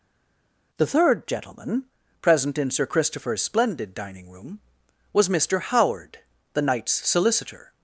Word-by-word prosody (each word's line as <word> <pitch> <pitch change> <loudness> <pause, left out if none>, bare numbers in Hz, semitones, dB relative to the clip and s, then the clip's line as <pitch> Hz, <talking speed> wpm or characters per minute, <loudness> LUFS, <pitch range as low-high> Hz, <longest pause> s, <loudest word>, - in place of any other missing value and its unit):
The - - +3
third 335 +4 +3
gentleman 255 +2 -6 0.4
present 145 -4 +3
in 140 -3 -1
Sir 135 +1 0
Christopher's 160 -2 -1
splendid 195 - -1
dining 95 -3 -11
room, 135 - -15 0.5
was 205 -2 +4
Mister 185 +2 +2
Howard, 235 -4 0 0.3
the 150 - -1
knight's 130 -6 0
solicitor. 225 +7 +1
160 Hz, 120 wpm, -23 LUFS, 130-210 Hz, 0.5 s, was